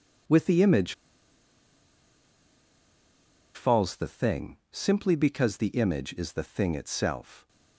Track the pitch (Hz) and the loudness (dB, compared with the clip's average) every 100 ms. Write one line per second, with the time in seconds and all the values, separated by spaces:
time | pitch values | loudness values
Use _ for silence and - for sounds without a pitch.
0 | _ _ _ 160 - 175 196 120 90 - | _ _ _ 2 4 4 6 4 2 -8
1 | _ _ _ _ _ _ _ _ _ _ | _ _ _ _ _ _ _ _ _ _
2 | _ _ _ _ _ _ _ _ _ _ | _ _ _ _ _ _ _ _ _ _
3 | _ _ _ _ _ - - 117 90 - | _ _ _ _ _ -6 2 2 0 -4
4 | - - 120 73 - - _ - - 196 | -10 -4 -2 -2 -8 -16 _ -6 -2 0
5 | 196 156 147 - 120 - 107 127 104 73 | 0 0 0 0 -2 0 -4 0 0 -2
6 | 69 - 82 - 78 - 95 76 - - | -6 -8 -6 -6 -8 -2 -2 -2 -6 -4
7 | 92 69 - - _ _ _ | -4 -4 -12 -20 _ _ _